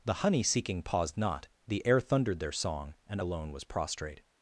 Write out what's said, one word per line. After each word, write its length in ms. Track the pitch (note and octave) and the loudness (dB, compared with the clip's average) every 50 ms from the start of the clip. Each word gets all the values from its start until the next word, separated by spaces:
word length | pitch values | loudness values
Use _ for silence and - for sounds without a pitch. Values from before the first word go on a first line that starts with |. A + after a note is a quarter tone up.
| _ | _
The 80 | A#2 G2 | -2 -2
honey 280 | - - G#3 F#3+ C3 G#2 | 2 4 4 4 4 4
seeking 380 | - - B2+ - - F#2+ F2+ | 2 0 0 0 0 -4 -4
paused 360 | - - - F2+ E2+ - - | -2 0 2 2 2 0 0
not, 300 | G#2+ G#2+ G2+ D#2 C#2 - - _ _ _ | 0 0 0 -2 -4 -8 -16 _ _ _
the 180 | - G#2+ - - | -4 -4 0 4
air 160 | A#2+ B2 C3 | 4 4 4
thundered 380 | - - C#3+ C3+ C3 G#2+ F#2 D#2+ | 4 2 2 2 4 2 0 -2
their 120 | D#2+ D2 | -2 -4
song, 440 | - - - F2+ D#2+ D2 C#2+ D2 D2+ _ _ | -4 -2 -2 -2 -2 -4 -6 -10 -12 _ _
and 140 | - G#2 | -8 -6
alone 340 | G2 F#2+ F2 F2+ E2 D#2 D#2 | -4 -2 -2 -2 -4 -4 -6
was 120 | D2 C2+ C2 | -8 -10 -12
prostrate. 580 | _ - - D#2 - - - D#2 D2+ D2 C#2 _ _ _ _ | _ -4 -4 -4 -4 -4 -8 -8 -10 -10 -14 _ _ _ _